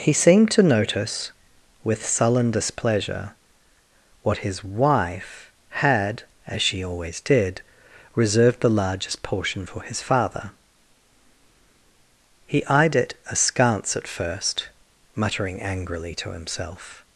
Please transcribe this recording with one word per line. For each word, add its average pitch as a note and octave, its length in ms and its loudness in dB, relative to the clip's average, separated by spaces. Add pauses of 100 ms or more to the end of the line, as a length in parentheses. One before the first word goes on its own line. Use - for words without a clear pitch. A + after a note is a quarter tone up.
He D3+ 120 2
seemed G3+ 380 6
to G#3 120 4
notice, G#2+ 680 0 (520)
with A2 240 -2
sullen A#2+ 420 2
displeasure, G2+ 840 -2 (880)
what G#2 160 0
his G2 240 -6
wife G2 880 0 (180)
had A2 540 0 (240)
(as F#2 160 -4
she F#2 220 -2
always F2 340 -8
did) G2 440 0 (520)
reserved A#2 460 4
the A#2+ 100 4
largest F#2+ 520 -2
portion F#2 440 -6
for F2+ 160 -12
his - 220 -10
father. A2+ 480 0 (1900)
He - 220 -2
eyed D3 280 4
it B2 200 0 (160)
askance - 680 0
at - 100 -8
first, - 600 -6 (480)
muttering G2+ 460 -4
angrily F2 520 -6
to G2 180 -10
himself. F2 720 -10 (120)